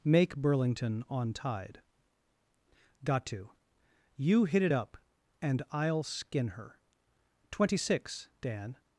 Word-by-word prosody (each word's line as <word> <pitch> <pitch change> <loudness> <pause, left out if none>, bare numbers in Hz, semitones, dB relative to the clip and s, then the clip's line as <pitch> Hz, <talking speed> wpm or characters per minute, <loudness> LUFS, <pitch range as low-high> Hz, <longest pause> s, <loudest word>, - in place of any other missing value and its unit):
"Make 165 +3 +6
Burlington 125 -5 +1
on 125 -4 -2
tide?" 110 -5 -6 1.2
"Got 130 -3 +1
to: 105 -2 -9 0.6
you 195 +12 +5
hit 195 +1 +4
it 180 -5 +4
up, 130 -5 -1 0.4
and 135 -5 +1
I'll 155 +1 +1
skin 135 -1 -2
her. 95 - -14 0.7
Twenty 205 -1 +3
six, - - -1
Dan." 115 0 -6
135 Hz, 115 wpm, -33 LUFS, 120-160 Hz, 1.2 s, Make